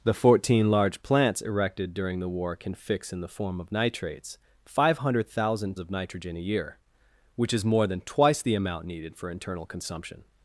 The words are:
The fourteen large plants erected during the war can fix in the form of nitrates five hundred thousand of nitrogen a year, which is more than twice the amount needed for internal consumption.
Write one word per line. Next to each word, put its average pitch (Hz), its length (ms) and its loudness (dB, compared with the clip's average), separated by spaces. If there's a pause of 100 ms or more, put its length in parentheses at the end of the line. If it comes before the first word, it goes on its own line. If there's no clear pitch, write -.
The 110 120 4
fourteen 113 560 6
large 101 320 2
plants 135 380 2
erected 98 520 -4
during 92 280 -4
the 90 80 -4
war 90 260 -4
can 98 180 -8
fix - 400 -6
in 92 80 -8
the 85 60 -8
form 90 340 -6
of 82 100 -12
nitrates 104 680 -4 (260)
five 151 340 2
hundred 123 300 0
thousand 107 480 -2
of 87 120 -10
nitrogen 92 440 -6
a 85 140 -6
year, 90 300 -4 (560)
which 117 180 0
is 113 100 0
more 110 240 4
than 92 140 -4
twice 147 400 2
the 117 140 0
amount 90 320 -2
needed 82 320 -10
for 87 120 -8
internal 87 360 -8
consumption. - 600 -12 (180)